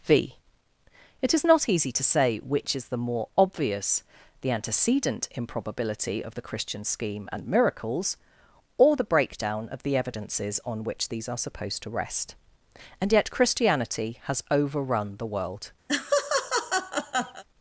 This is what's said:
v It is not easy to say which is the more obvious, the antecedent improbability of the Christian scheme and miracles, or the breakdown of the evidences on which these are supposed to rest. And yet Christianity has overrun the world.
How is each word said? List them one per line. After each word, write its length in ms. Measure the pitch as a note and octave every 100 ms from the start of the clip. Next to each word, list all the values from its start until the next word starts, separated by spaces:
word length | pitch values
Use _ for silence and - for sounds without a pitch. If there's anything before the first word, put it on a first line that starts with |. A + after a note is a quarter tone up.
v 320 | - C#3+ B2+ - _ _ _ _ _ _ - _
It 100 | C4
is 120 | D#4+
not 260 | E4+ D#4+ -
easy 220 | F3 C3+
to 120 | -
say 360 | - D#3 B2+ A2
which 360 | - C#3 -
is 100 | C3+
the 120 | - A#2+
more 300 | A#2+ A#2+ - -
obvious, 640 | F#3+ - B2+ G2+ - - _ - - _
the 80 | C3
antecedent 760 | A#2 A2+ - - C4+ D#3 G#2 -
improbability 880 | - A#2+ A#2 G#2+ - A2+ G#2+ - G#2
of 100 | -
the 80 | A#2+
Christian 420 | - A2+ - G#2
scheme 460 | G#2 - G#2+ G#2 G2+
and 160 | G#2+ -
miracles, 720 | G3 G#3+ - A2 C#3 G3+ - _ _ _ _ _ -
or 180 | C#4
the 80 | C#4+
breakdown 680 | A3+ D#3 C3 - G#2+ G#2+ A2+
of 120 | C3
the 120 | C#3+
evidences 640 | C3+ B2 G#2+ G2+ - G#2 G2+
on 180 | - A2
which 260 | A2 - -
these 200 | A2+ A2+
are 80 | A#2+
supposed 460 | - - G2+ -
to 80 | G#2+
rest. 440 | A2 - - - - _ _ _ - - -
And 120 | G3
yet 200 | G#3+ -
Christianity 840 | - B3 - A3+ D3 A2+ - A2 A#2
has 200 | - C3+ -
overrun 680 | C#3+ C#3+ D3 C3+ A#2 G#2 G2+
the 80 | A2+
world. 440 | G2+ F2+ G2+ - _ - C#4 - C#5+ - C#5 C5 B4 - F#4+ F#4+ D4 - B3+ - - - _